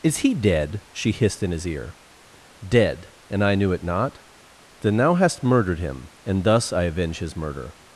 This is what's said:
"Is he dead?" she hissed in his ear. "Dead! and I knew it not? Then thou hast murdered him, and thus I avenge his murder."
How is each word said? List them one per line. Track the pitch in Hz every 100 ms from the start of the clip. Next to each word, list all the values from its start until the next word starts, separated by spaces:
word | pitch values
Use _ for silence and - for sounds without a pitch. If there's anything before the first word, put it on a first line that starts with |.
"Is | 160 -
he | 269
dead?" | 196 104 80 73 98 -
she | - 117
hissed | 101 107 -
in | 95
his | 82 87
ear. | 73 57 - - - - - - - 92
"Dead! | 120 95 64 - - -
and | 101
I | 101
knew | 101 98
it | 90
not? | 87 87 123 - - - - - - -
Then | 107 107
thou | 143
hast | 175 180 -
murdered | 127 123 92 82
him, | 80 65 62 -
and | - 95
thus | 101 113 -
I | 92
avenge | 87 80 82 80
his | 82
murder." | 82 78 69 62 - -